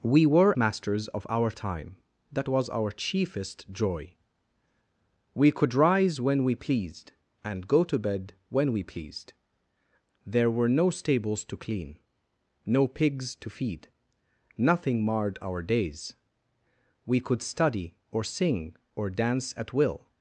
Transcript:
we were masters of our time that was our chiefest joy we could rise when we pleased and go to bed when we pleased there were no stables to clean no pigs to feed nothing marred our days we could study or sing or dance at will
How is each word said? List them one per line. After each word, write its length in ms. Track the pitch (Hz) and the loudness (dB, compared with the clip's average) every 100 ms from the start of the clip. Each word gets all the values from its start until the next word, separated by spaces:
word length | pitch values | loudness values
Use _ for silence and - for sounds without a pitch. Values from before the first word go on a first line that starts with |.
we 220 | 117 147 | 4 6
were 300 | 156 160 196 131 | 6 6 6 4
masters 500 | 110 - - 104 107 | 0 0 -2 -2 -2
of 160 | 104 - | -8 -4
our 220 | 113 113 | 0 0
time 460 | - 104 82 78 92 _ _ _ | -2 -6 -4 -8 -16 _ _ _
that 160 | 135 139 | -6 -2
was 220 | 131 127 | -2 0
our 200 | 113 107 | -2 -4
chiefest 760 | - - 190 185 98 95 - - | -4 -4 -2 -2 -4 -8 -12 -16
joy 440 | 95 104 82 - _ _ _ _ _ _ _ _ _ _ _ _ | -2 -2 -2 -8 _ _ _ _ _ _ _ _ _ _ _ _
we 160 | - 147 | 4 4
could 240 | - 135 | 6 2
rise 440 | 123 160 190 190 139 | 4 4 4 2 2
when 240 | 127 139 | 0 2
we 120 | 127 | 2
pleased 580 | 120 - 127 87 - - _ _ _ | 0 0 -2 -2 -10 -20 _ _ _
and 220 | 104 95 92 | -8 -8 2
go 180 | 147 | 2
to 140 | 180 127 | 4 0
bed 340 | 104 98 95 _ _ | -2 -4 -6 _ _
when 240 | 127 147 | 0 0
we 100 | 110 | -2
pleased 520 | 92 87 76 - - _ _ _ _ _ _ _ _ _ | -4 -10 -12 -14 -18 _ _ _ _ _ _ _ _ _
there 260 | - 120 117 | -2 2 2
were 200 | 117 120 | 4 2
no 180 | 135 180 | 4 2
stables 560 | - - 131 107 107 | 0 0 0 0 -4
to 120 | - 95 | -6 -10
clean 420 | - 107 73 73 _ _ _ _ _ _ | -4 -4 -6 -12 _ _ _ _ _ _
no 220 | - 127 135 | 0 2 2
pigs 480 | - 156 139 127 | 2 0 0 -10
to 160 | - - | -10 -12
feed 380 | - 123 80 - _ _ _ _ _ _ - | -6 -4 -4 -12 _ _ _ _ _ _ 0
nothing 480 | 127 175 139 117 | 2 2 0 0
marred 340 | 107 110 104 95 | 0 0 -2 -4
our 180 | 95 90 | -6 -6
days 540 | 85 117 90 76 - - _ _ _ _ _ _ _ _ | 0 0 0 -6 -16 -18 _ _ _ _ _ _ _ _
we 160 | - 127 | -2 -2
could 220 | - 120 | 0 -2
study 520 | - - 160 110 85 _ _ | -2 0 0 0 -8 _ _
or 140 | 110 | -6
sing 500 | 104 - 180 104 80 - _ | -6 -2 0 0 -4 -14 _
or 160 | - 104 | -6 -4
dance 420 | 92 117 127 127 | -2 0 -2 -4
at 160 | - 113 | -8 -4
will 360 | 127 135 73 _ _ | 0 0 0 _ _